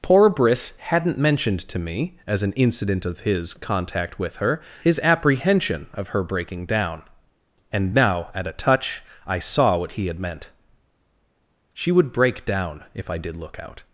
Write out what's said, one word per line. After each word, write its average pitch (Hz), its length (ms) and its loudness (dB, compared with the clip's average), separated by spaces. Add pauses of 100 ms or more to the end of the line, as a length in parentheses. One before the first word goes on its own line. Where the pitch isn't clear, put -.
Poor 202 280 6
Briss 127 480 2
hadn't 165 400 0
mentioned 139 500 2
to - 100 -6
me, 87 480 -4
as 104 180 0
an 98 100 0
incident 117 520 2
of 87 160 -6
his 90 320 0
contact 90 640 -4
with 87 200 -6
her, 127 240 -2 (220)
his 165 200 4
apprehension 151 880 2
of 101 160 -8
her 98 140 0
breaking 90 420 -6
down; 85 380 -2 (680)
and 98 240 0
now, 98 400 2
at 90 140 -6
a 80 40 -6
touch, - 520 0 (220)
I 92 120 -2
saw 104 400 2
what 85 140 -4
he 98 140 -4
had 85 120 -6
meant. 87 340 -10 (1200)
She - 180 -2
would 175 200 4
break 127 340 0
down 90 380 -4 (100)
if - 160 -10
I 85 80 -4
did 82 180 -8
look 80 240 -12
out. - 340 -18